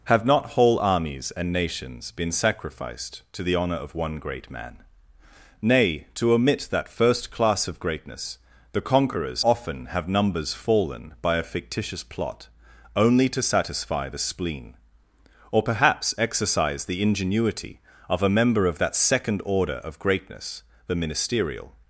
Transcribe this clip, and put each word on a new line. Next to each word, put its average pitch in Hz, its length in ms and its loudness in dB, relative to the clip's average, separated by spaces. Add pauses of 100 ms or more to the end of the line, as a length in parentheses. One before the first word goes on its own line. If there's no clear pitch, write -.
Have 113 200 4
not 139 260 2
whole 120 280 6
armies 82 580 0
and 87 160 -2
nations 80 580 -4
been 85 200 -6
sacrificed 71 880 -4 (120)
to 98 100 -8
the 90 120 0
honour 87 200 0
of 76 180 -10
ONE 80 240 -4
GREAT 67 320 -10
MAN? 58 280 -14 (840)
Nay, 107 540 2
to 117 180 4
omit 123 380 2
that 85 180 -2
first 120 400 2
class 110 380 0
of 82 120 -8
greatness, - 600 -8 (340)
the 101 80 0
conquerors 104 640 0
often 80 420 0
have 87 220 -4
numbers 95 460 0
fallen 85 680 -2
by 85 160 0
a 82 60 0
fictitious - 600 -8
plot - 460 -10 (480)
only 123 320 4
to - 140 -4
satisfy 76 680 -2
the 69 100 -10
spleen, 69 560 -6 (760)
or 110 100 4
perhaps 117 560 2
exercise 85 680 0
the 92 180 -2
ingenuity, 101 760 0 (300)
of 92 140 2
a 98 60 4
member 107 380 4
of 85 120 0
that - 180 0
second 120 480 0
order 92 400 0
of 78 140 -10
greatness - 640 -2 (260)
the 90 80 0
ministerial! 78 760 -2 (180)